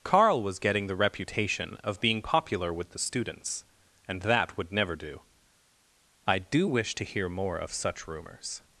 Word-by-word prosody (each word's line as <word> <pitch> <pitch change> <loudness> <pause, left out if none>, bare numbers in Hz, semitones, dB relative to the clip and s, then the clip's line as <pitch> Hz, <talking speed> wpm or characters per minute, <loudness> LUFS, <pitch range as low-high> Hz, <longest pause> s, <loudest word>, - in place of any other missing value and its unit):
Carl 205 - +7
was 95 -2 -4
getting 100 -1 +2
the 95 - -3
reputation 100 0 0
of 105 -3 -4
being 110 -2 +4
popular 105 - +1
with 85 +1 -6
the - - -12
students, - - -2 0.4
and 95 -1 -5
that 115 +2 +3
would - - -5
never 100 -5 +2
do. 80 - -12 1.1
"I 95 - +5
do 145 - +2
wish 115 - +1
to - - -3
hear 95 -4 -3
more 90 -1 -3
of - - -6
such - - -3
rumors." 80 -1 -9
100 Hz, 170 wpm, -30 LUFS, 90-110 Hz, 1.1 s, Carl